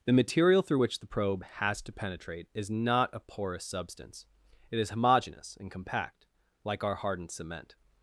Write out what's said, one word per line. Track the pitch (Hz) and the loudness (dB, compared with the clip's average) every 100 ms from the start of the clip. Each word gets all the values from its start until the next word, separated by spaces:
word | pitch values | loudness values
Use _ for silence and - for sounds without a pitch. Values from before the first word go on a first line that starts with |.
The | - | 6
material | 127 120 - 175 190 | 4 6 4 6 6
through | - 143 | 4 2
which | 120 - | 2 0
the | - | -6
probe | - 101 95 | -2 0 0
has | - - 104 104 | -6 -2 -2 -2
to | - | -8
penetrate | - 101 87 - 85 85 | -8 -8 -8 -10 -12 -8
is | 110 101 | -8 -4
not | 110 117 123 127 | -2 2 2 0
a | 95 | -4
porous | - - 98 90 | -12 -6 -6 -6
substance; | - 95 87 - 58 - - _ _ _ _ | -8 -8 -8 -12 -16 -18 -20 _ _ _ _
it | 117 | -4
is | 104 | -2
homogeneous | 107 120 127 95 73 - - | 2 6 6 4 -14 -18 -14
and | 95 | -12
compact, | 95 92 117 85 _ _ _ _ _ | -10 -6 -4 -6 _ _ _ _ _
like | 104 104 | -6 -4
our | 104 | -4
hardened | 98 101 92 85 | -2 -4 -4 -8
cement. | - 80 82 - _ _ _ | -10 -10 -10 -14 _ _ _